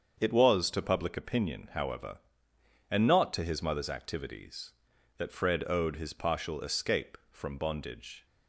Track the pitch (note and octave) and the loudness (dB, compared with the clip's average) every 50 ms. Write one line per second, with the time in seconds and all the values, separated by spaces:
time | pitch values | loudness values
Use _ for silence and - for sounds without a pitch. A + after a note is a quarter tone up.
0 | _ _ _ _ A2+ G#2+ A2 A#2 B2+ B2+ G#2+ F#2 E2+ - - G2+ F2+ - F#2+ F2+ | _ _ _ _ -2 2 6 8 8 8 8 4 2 0 -2 -4 2 2 0 2
1 | E2 E2+ - - - - - B2 G#2+ E2 B1 G1+ - - - D#2 C#2+ C2 B1 B1 | 2 -4 -4 -6 -6 -2 -2 0 0 0 -4 -8 -12 -8 -6 -4 -4 -4 -4 -6
2 | - G1+ G1+ - _ _ _ _ _ _ _ _ _ _ _ _ _ _ G#2 G#2 | -8 -12 -12 -14 _ _ _ _ _ _ _ _ _ _ _ _ _ _ 2 4
3 | A2 C3 E3 F#3 - - - - E2 E2+ D#2+ D2+ E2 D#2+ D2+ D2 C#2+ C#2+ C#2 B1+ | 6 6 6 6 4 2 -2 -4 -2 -2 -2 -2 0 0 0 -2 -2 -4 -8 -8
4 | - - - D#2 C#2 - A1 G#1 G1+ G1+ - - - - _ _ _ _ _ _ | -8 -8 -6 -6 -6 -8 -10 -12 -14 -14 -14 -16 -16 -16 _ _ _ _ _ _
5 | _ _ _ _ F2 - - - F#2+ F2+ F2 D#2 - - F2 F2 E2 D#2+ D2+ D2+ | _ _ _ _ -8 -8 -4 0 2 2 2 2 2 0 2 2 2 0 -2 -4
6 | D#2+ D2+ - _ - E2+ D#2+ D#2 - - D#2 C#2 - - - - - - A2 D#2 | -6 -8 -8 _ 0 0 0 0 -2 -6 -6 -6 -4 -4 -4 -4 0 0 0 0
7 | - - - - _ _ _ - - D2 C#2 C2+ D#2+ D#2 D#2 D2+ - B1 A#1 A1+ | -2 -6 -16 -20 _ _ _ -8 -8 -8 -4 -2 -2 -2 -2 -4 -6 -8 -12 -12
8 | - - - - _ _ _ _ _ | -14 -16 -18 -18 _ _ _ _ _